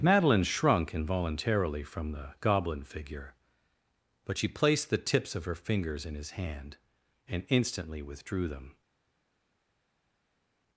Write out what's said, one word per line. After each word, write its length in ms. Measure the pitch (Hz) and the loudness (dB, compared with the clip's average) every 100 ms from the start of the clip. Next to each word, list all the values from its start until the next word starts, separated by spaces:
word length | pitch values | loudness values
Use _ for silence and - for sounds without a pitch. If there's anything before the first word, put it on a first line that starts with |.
Madeline 400 | 156 202 165 107 | 6 6 6 6
shrunk 500 | 85 - 156 98 80 | 4 2 4 4 2
involuntarily 880 | 82 78 92 85 76 - 104 85 73 | -2 0 0 0 0 0 2 0 -2
from 280 | 73 - 78 | -6 -6 -6
the 220 | 76 73 - | -6 -12 -2
goblin 440 | 110 98 87 76 | 2 2 2 -6
figure, 520 | 69 80 78 76 69 _ _ _ _ _ _ _ _ _ | -8 -12 -10 -10 -12 _ _ _ _ _ _ _ _ _
but 120 | - 98 | -6 -2
she 120 | 104 | -2
placed 420 | - 151 151 - | 2 2 2 0
the 80 | 113 | -2
tips 380 | - 131 - 98 | 2 0 0 -8
of 80 | |
her 120 | 87 82 | -6 -6
fingers 500 | - 104 82 76 82 | 0 0 0 -4 -6
in 100 | 73 | -8
his 160 | 76 | -8
hand 460 | - 87 71 71 - _ _ _ _ - | -8 -6 -8 -12 -18 _ _ _ _ -6
and 160 | 87 - | -6 2
instantly 520 | 127 117 - 82 78 | 2 2 -6 -8 -10
withdrew 460 | 71 71 - 95 87 | -10 -12 -6 -4 -2
them. 280 | 69 67 - _ _ _ _ _ _ _ _ _ _ _ _ _ _ _ _ _ _ _ | -6 -14 -20 _ _ _ _ _ _ _ _ _ _ _ _ _ _ _ _ _ _ _